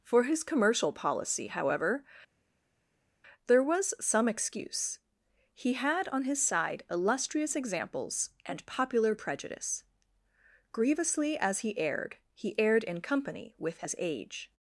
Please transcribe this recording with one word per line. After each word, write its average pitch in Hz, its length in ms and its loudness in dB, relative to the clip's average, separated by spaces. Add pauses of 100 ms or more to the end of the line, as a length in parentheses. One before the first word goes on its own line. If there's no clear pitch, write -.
For 240 200 4
his 311 200 0
commercial 214 500 2
policy, - 540 -2
however, 160 560 0 (1400)
there 247 160 8
was 339 380 2
some 226 280 2
excuse. - 720 -4 (560)
He 247 200 -2
had 294 360 0
on 262 140 -2
his 277 180 0
side 160 480 0
illustrious 262 680 0
examples 175 720 -4 (160)
and - 200 -8
popular 226 500 2
prejudice. - 720 -6 (880)
Grievously 302 680 2
as 196 220 0
he 214 180 -2
erred, - 380 -2 (180)
he - 240 -4
erred 220 260 4
in 175 160 -4
company - 580 -4
with 160 200 -4
his - 200 -6
age. - 540 -6 (220)